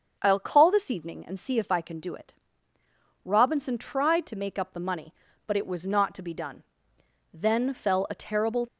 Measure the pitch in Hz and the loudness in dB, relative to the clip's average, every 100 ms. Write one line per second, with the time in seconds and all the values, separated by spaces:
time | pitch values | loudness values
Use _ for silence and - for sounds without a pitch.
0 | _ _ 202 196 - 294 330 403 - 190 | _ _ 2 2 4 6 6 6 0 -6
1 | 170 160 - 196 - 247 190 175 - 160 | -6 -12 -10 -6 -2 -2 0 -2 -2 -8
2 | 175 151 - _ _ _ _ _ _ _ | -8 -10 -14 _ _ _ _ _ _ _
3 | _ _ 185 208 247 302 - 240 - 269 | _ _ 0 4 4 2 -2 -6 -4 0
4 | 294 339 339 196 202 - 180 180 180 175 | 2 2 -2 -6 -6 -6 -6 -6 -6 -6
5 | 143 _ _ _ - 202 185 180 185 208 | -8 _ _ _ -4 -2 -2 -4 0 2
6 | 196 - 175 160 151 107 _ _ _ _ | 0 -2 -8 -6 -8 -10 _ _ _ _
7 | _ _ _ 160 208 226 254 254 202 190 | _ _ _ -2 0 2 0 -2 0 0
8 | - - - 214 226 233 240 | 0 -6 -4 0 0 -2 -4